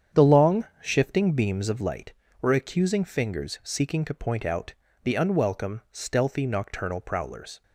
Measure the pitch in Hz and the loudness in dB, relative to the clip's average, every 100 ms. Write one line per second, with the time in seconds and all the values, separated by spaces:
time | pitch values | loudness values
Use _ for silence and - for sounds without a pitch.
0 | _ - 143 147 156 202 - _ - - | _ 6 8 8 6 2 -4 _ -2 0
1 | 135 185 196 139 104 95 101 113 95 58 | 2 0 2 2 0 0 -4 -2 -4 -6
2 | - _ _ _ 127 135 - 175 180 202 | -14 _ _ _ 0 0 0 -2 0 0
3 | 185 - 113 85 71 - - - 143 160 | -2 -2 -2 -4 -8 -12 -10 -4 -2 -2
4 | 156 143 - 117 82 82 - - _ _ | -4 -6 -4 -4 -4 -4 -8 -20 _ _
5 | 123 117 180 180 104 92 101 110 _ - | -2 0 0 2 0 -2 -8 -10 _ -16
6 | - 127 135 - 131 104 101 - 95 90 | -4 0 0 -2 -4 -4 -6 -8 -6 -6
7 | - 92 71 58 - - _ | -6 -6 -6 -12 -16 -20 _